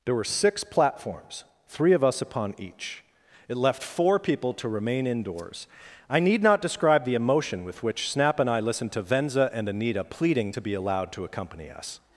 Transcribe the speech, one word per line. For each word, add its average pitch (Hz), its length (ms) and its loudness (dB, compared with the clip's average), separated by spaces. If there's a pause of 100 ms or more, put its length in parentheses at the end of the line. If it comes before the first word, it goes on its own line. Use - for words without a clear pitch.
There 123 100 2
were 113 80 0
six - 400 2
platforms - 800 0 (240)
three 170 260 4
of 156 100 6
us 131 180 2
upon 107 360 -4
each. - 460 -12 (440)
It 123 80 -6
left 127 280 2
four 190 360 2
people 135 360 0
to - 120 -6
remain 117 400 -2
indoors. 98 600 -6 (420)
I 143 100 2
need 202 240 4
not 214 180 6
describe 156 440 2
the 127 100 0
emotion 117 480 0
with 90 200 -10
which - 260 -2
Snap 143 300 2
and 127 100 2
I 117 100 2
listened 113 340 -2
to 110 80 -2
Venza 131 520 2
and 110 160 -4
Anita 104 340 -2
pleading 123 500 -2
to 98 100 -6
be 101 140 -4
allowed 95 380 -2
to 95 120 -8
accompany 87 460 -10
us. - 300 -14 (160)